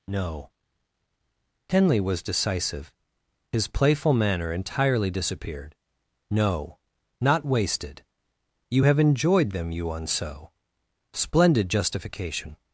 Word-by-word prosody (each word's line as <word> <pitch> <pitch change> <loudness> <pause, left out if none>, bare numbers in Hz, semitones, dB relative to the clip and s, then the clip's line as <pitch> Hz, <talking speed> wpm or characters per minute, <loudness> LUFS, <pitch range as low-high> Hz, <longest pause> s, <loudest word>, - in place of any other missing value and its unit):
"No." 90 -7 -6 1.2
Henley 185 - +4
was 95 -3 -2
decisive. 90 -6 -2 0.6
His 110 -4 0
playful 150 +2 +2
manner 100 -8 0
entirely 105 +4 0
disappeared. 75 -5 -6 0.5
"No, 100 -8 -1 0.4
not 145 +4 +2
wasted. 115 - -2 0.7
You 130 +2 +3
have 145 +1 +5
enjoyed 155 - +4
them, 85 -3 -6
you 85 0 -5
unso. 80 -1 -4 0.6
Splendid 160 - +3
justification. 90 -5 -3
100 Hz, 95 wpm, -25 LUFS, 85-140 Hz, 1.2 s, have